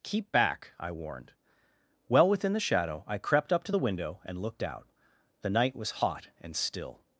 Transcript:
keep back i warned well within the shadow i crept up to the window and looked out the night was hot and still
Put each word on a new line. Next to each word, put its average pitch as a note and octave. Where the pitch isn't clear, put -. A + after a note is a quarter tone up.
keep -
back G#2+
i F2
warned D2+
well D#3
within G3
the G#3+
shadow E2+
i G#2
crept -
up E3+
to G3
the G3
window F2
and F2+
looked G#2
out C2+
the -
night B2
was A2+
hot E2
and E2
still -